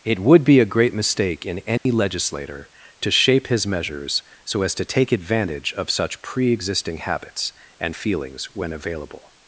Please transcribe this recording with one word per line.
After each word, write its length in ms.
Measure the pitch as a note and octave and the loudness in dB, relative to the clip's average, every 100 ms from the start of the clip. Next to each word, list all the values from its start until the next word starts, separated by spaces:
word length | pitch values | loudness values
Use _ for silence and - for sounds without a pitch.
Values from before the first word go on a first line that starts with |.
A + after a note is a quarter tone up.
It 160 | A2+ G2+ | -2 0
would 240 | G#2 E3 | 8 8
be 160 | C3+ C3+ | 10 8
a 60 | |
great 280 | G#2+ A2+ A#2+ | 8 4 2
mistake 520 | G#2+ G#2 - F#2+ D#2+ | 0 -2 0 -2 -2
in 140 | G2 F2+ | -6 -8
any 320 | - A#2 B2+ | -4 -2 0
legislator 760 | A2+ G2 E2+ - C#2+ C#2 C#2+ - _ - _ | 0 0 -2 -6 -6 -10 -12 -16 _ -20 _
to 100 | G#2+ | -2
shape 360 | - - C3 - | 2 4 4 2
his 200 | A#2+ G2+ | -2 0
measures 560 | F#2 D2+ D2 C#2 - - - | -2 -4 -8 -4 -6 -6 -20
so 200 | - G#2 | -6 -2
as 100 | F#2 | -2
to 100 | - | -2
take 260 | F2+ - C3 | -2 0 0
advantage 640 | G#2+ E2+ A2+ F#2+ D2 C#2+ | -2 0 0 0 -4 -6
of 160 | - F#2 | -6 -4
such 320 | - E2+ - | -2 -4 -6
pre 300 | - B2+ B2+ | -8 -2 0
existing 460 | A2+ F#2 F#2 - D#2+ | 0 -2 -4 -6 -8
habits 560 | - D#2+ - - - - - _ | -4 -6 -6 -8 -10 -10 -20 _
and 160 | E2 | -8
feelings 600 | E2 G#2+ F2 C2+ C2 - | -4 -4 -4 -6 -12 -12
when 160 | G#2 E2+ | -8 -8
available. 640 | D#2 E2+ E2 C#2+ D2+ - _ | -6 -8 -8 -10 -16 -20 _